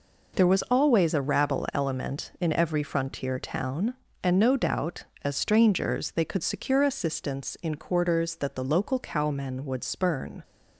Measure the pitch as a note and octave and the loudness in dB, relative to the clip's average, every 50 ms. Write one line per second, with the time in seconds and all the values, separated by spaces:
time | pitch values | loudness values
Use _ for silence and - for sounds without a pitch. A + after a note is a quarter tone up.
0 | _ _ _ _ _ _ - - F#3 F3 F#3+ F#3+ - - B3 B3+ D4 D4+ B3+ G3+ | _ _ _ _ _ _ 2 4 4 4 4 2 2 2 2 4 4 4 6 4
1 | F3 D#3+ E3+ D3 C3+ C#3 C#3 C#3+ D3 C#3+ C#3+ - - - - C#3 C#3 C#3 C3 C3 | 4 4 2 0 0 2 2 2 2 2 0 -2 -2 -2 -2 -2 0 0 -2 -2
2 | B2+ B2+ C3 - - - - - F3 E3 - - E3+ D#3 D#3+ D3+ D3 - - C#3+ | -2 -4 -4 -6 -8 -12 -6 -2 0 0 2 2 0 0 0 -4 -4 -2 -2 -2
3 | C3 C#3 - - - B2+ C3 C3 - - - C#3 C3 C3 C3+ D3+ G3 A#3 B3+ _ | -2 -2 -6 -6 -4 -4 -4 -4 -6 -6 -6 -4 -4 -4 -2 -2 -2 -2 -4 _
4 | _ _ _ _ - F3+ F3 F#3+ G#3+ B3 C#4 C4 - D3 C3 A#2+ B2+ E3+ - - | _ _ _ _ 0 2 4 4 4 4 4 2 0 0 0 0 -2 -4 -6 -8
5 | - _ _ - - C#3 C#3 - - - G#3+ A3 A#3 A3 F#3+ - - - B2 - | -18 _ _ -6 -4 -4 -4 -4 -2 2 4 6 6 4 4 2 0 -2 -2 -2
6 | D#3 - _ - D#3+ - - F3+ - - - - - - C4 C4+ C#4+ C#4+ - - | -4 -4 _ -2 -2 0 -2 -4 -4 -4 -6 -6 -2 0 2 2 2 0 0 -2
7 | - D#3+ - - - C#3+ C3+ C#3 - - - - - D#3+ D3+ D3 - - F3+ F3 | -4 -4 -4 -4 -4 -4 -6 -4 -6 -10 -12 -6 -4 -4 -4 -4 -4 -2 0 0
8 | F3 E3+ E3 E3 E3 E3 - _ - C#3 - - C3 C3 D3+ F3+ G#3 - C4 B3+ | 2 2 2 0 0 -2 -2 _ -4 -4 -2 -4 0 2 2 0 2 0 -2 -4
9 | - - - D3+ D3+ D3+ D3 C#3 C#3 C3+ C3 B2+ C#3+ C#3 C3 B2+ - - - - | -4 -4 -2 0 0 0 0 -2 -4 -4 -4 -6 -4 -4 -4 -4 -4 -8 -4 0
10 | F#3 F3+ D#3+ C3 C#3 - - - - _ _ _ _ _ _ | 0 0 0 0 -4 -8 -10 -12 -14 _ _ _ _ _ _